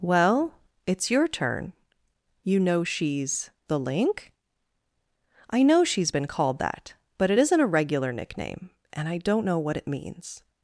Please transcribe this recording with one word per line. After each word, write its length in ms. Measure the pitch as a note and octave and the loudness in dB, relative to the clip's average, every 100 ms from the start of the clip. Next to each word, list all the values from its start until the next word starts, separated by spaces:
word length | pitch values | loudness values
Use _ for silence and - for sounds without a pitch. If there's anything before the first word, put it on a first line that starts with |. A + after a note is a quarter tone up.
"Well, 520 | F3 F3 F3 B3 D#4+ - _ _ - | 2 4 4 4 0 -8 _ _ -4
it's 240 | F#3 - | -4 0
your 160 | C4 D#4+ | 2 2
turn. 460 | - B2+ A2+ F3+ - _ _ _ _ _ _ | 0 -2 -2 -6 -14 _ _ _ _ _ _
You 180 | F#3 G3 | 0 2
know 240 | F3+ F3 | 2 0
she's 680 | E3 - D#3 C#3+ C3+ - - _ - | -2 -4 -4 -2 -4 -6 -8 _ -4
'The 120 | D3+ | -4
Link'?" 540 | B2+ C#3+ D4 G#4+ - _ _ _ _ _ _ _ _ _ _ _ - | -2 0 0 -2 -12 _ _ _ _ _ _ _ _ _ _ _ -4
"I 100 | A#3+ | 2
know 220 | C4+ E4 | 6 6
she's 260 | E4+ - E3 | 4 0 -2
been 180 | C#3+ C#3 | -2 -4
called 320 | - C#3 C3+ | -2 -2 0
that, 340 | - - - - _ - | -6 -6 -16 -20 _ -2
but 120 | F#3+ | 2
it 80 | G#3 | 4
isn't 240 | D4+ E4+ | 4 4
a 60 | B3+ | 4
regular 460 | D#3+ D3 C#3+ C3 | 2 0 -2 -2
nickname, 580 | A#2 - - C#2+ G1+ F3+ _ _ | -6 -10 -10 -10 -10 -16 _ _
and 140 | - D#3 | -8 -6
I 100 | E3+ | -4
don't 300 | F3+ G#3+ | 0 0
know 120 | A3 E3+ | 0 0
what 200 | D3+ D3+ | -2 -6
it 100 | - | -6
means." 560 | C#3+ - - - - _ _ | -8 -8 -14 -16 -18 _ _